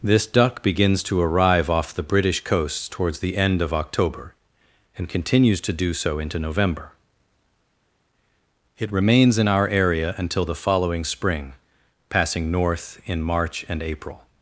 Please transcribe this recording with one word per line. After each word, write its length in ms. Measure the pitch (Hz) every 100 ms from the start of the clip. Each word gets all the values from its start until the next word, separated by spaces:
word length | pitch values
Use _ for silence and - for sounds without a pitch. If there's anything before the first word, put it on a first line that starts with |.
This 220 | 104 107
Duck 380 | - 123 123 -
begins 400 | 98 90 101 98
to 180 | - 92
arrive 480 | 85 87 92 90 82
off 240 | 82 78
the 160 | - 78
British 340 | 98 95 85
coasts 460 | - 92 76 - -
towards 300 | - 87 80
the 180 | 92 95
end 240 | 98 92
of 100 | 80
October, 640 | 78 78 - 92 - - _ _ _ _ _ _ -
and 100 | 87
continues 540 | 90 78 127 123 95
to 120 | -
do 200 | 82 90
so 240 | 82 85 76
into 220 | 78 82
November. 540 | 78 82 98 76 - _ _ _ _ _ _ _ _ _ _ _ _ _ _ _ _ _ _ _
It 120 | 107
remains 480 | 98 101 123 127 110
in 80 | 104
our 220 | 98 98
area 460 | 98 92 82 82 95
until 300 | 90 - 85
the 100 | 80
following 480 | - 92 90 85
spring, 480 | 82 - 98 78 69 - _ _ _ _ _
passing 420 | 98 85 87 80
north 480 | 90 87 85 - -
in 180 | - 85
March 440 | 80 85 82 - -
and 140 | 80
April. 400 | 80 78 73 67 _ _